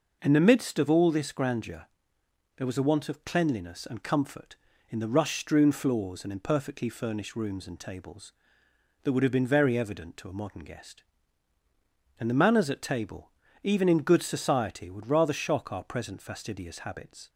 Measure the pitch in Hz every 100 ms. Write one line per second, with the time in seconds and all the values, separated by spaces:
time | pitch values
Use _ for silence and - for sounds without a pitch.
0 | _ _ 139 147 180 262 - - 143 165
1 | 175 151 143 - 131 117 95 80 - _
2 | _ _ _ _ _ _ 127 131 135 151
3 | 143 - - 175 160 113 87 87 - 113
4 | - 151 135 - - - _ _ _ 113
5 | 110 135 147 - - 151 147 139 143 117
6 | 95 90 98 98 - 151 143 - 120 -
7 | 117 107 98 117 107 98 90 85 - 92
8 | 80 98 - _ _ _ _ _ _ _
9 | 147 127 131 131 127 147 143 120 107 98
10 | 82 - 92 95 104 - 90 - - -
11 | _ _ _ _ _ _ _ _ _ _
12 | _ _ 117 127 190 226 147 - - 131
13 | 104 82 - _ _ _ 190 202 185 165
14 | 139 170 - 151 - 135 104 - 87 98
15 | 104 156 160 147 - 143 - 98 - 123
16 | 110 92 - 104 - 98 87 - - -
17 | - - -